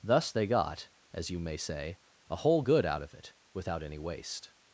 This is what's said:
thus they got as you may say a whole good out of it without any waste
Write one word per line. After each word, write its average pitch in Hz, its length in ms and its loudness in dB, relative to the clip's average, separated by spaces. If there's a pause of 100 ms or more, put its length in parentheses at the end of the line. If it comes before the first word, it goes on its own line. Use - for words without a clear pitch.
thus 131 280 4
they 107 160 2
got 87 420 0 (240)
as 85 160 -4
you 90 100 -4
may 82 180 -2
say 78 400 -6 (320)
a - 80 -4
whole 160 240 4
good 131 260 4
out 73 160 0
of 73 120 -10
it - 200 -18 (200)
without 87 280 -4
any 76 160 -8
waste - 540 -8 (220)